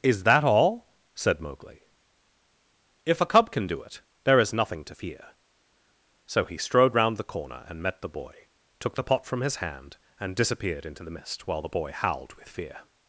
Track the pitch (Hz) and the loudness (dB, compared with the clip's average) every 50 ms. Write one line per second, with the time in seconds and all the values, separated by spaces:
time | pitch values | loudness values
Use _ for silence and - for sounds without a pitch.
0 | - 131 117 95 90 107 123 151 147 139 104 107 139 185 226 233 _ _ _ _ | 4 2 2 4 4 4 4 6 6 6 6 6 6 4 2 -2 _ _ _ _
1 | _ _ _ - - 107 85 73 80 73 69 _ - - - - _ _ _ _ | _ _ _ -2 0 0 0 0 -4 -12 -12 _ -16 -20 -20 -20 _ _ _ _
2 | _ _ _ _ _ _ _ _ _ _ _ _ _ _ _ _ _ _ _ _ | _ _ _ _ _ _ _ _ _ _ _ _ _ _ _ _ _ _ _ _
3 | _ 160 170 - 180 - - 220 226 - - 120 101 87 82 69 - - - - | _ -2 0 0 0 6 6 6 6 6 -2 -4 -2 -2 -4 -6 -6 -14 -18 -20
4 | _ _ _ _ _ 135 135 127 110 98 107 113 107 - 90 78 73 - - - | _ _ _ _ _ 4 6 6 6 2 0 -2 -2 -2 -4 -12 -12 -16 -14 -10
5 | - 87 71 - - - _ _ _ _ _ _ _ _ _ _ _ _ _ _ | -10 -10 -10 -12 -18 -20 _ _ _ _ _ _ _ _ _ _ _ _ _ _
6 | _ _ _ _ _ - - 113 90 - - - - - - 123 127 131 107 120 | _ _ _ _ _ -2 0 0 0 0 -6 -10 -6 2 4 6 6 6 4 2
7 | 113 113 113 101 104 - - 82 73 64 62 64 - - 85 82 85 95 - _ | 2 2 0 -4 -8 -6 -6 -8 -8 -8 -12 -14 -12 -12 -10 -4 -4 -4 -4 _
8 | - 85 - - 65 - - - _ _ _ _ _ _ _ _ - 117 - - | -12 -10 -10 -10 -12 -12 -16 -20 _ _ _ _ _ _ _ _ -8 -6 -6 -6
9 | 127 - 135 123 - - 131 123 127 143 - - - 82 71 67 67 71 - _ | 0 2 0 0 2 -6 -6 -4 -4 -4 -4 -6 -8 -8 -8 -12 -16 -20 -20 _
10 | _ _ _ _ 101 95 95 107 117 - 120 - - 92 80 71 - 78 73 - | _ _ _ _ -8 -6 -2 0 0 0 -2 -4 -4 -6 -6 -6 -10 -12 -12 -12
11 | 90 82 85 82 - - - - - - 85 78 78 80 - 90 78 71 69 - | -12 -12 -12 -12 -10 -12 -12 -10 -6 -6 -6 -6 -6 -4 -4 -4 -4 -4 -6 -4
12 | - 117 - 64 62 - - - - - - - 85 69 - - - _ _ _ | -2 -2 -2 -4 -8 -16 -20 -20 -20 -14 -10 -10 -10 -10 -12 -18 -20 _ _ _
13 | _ | _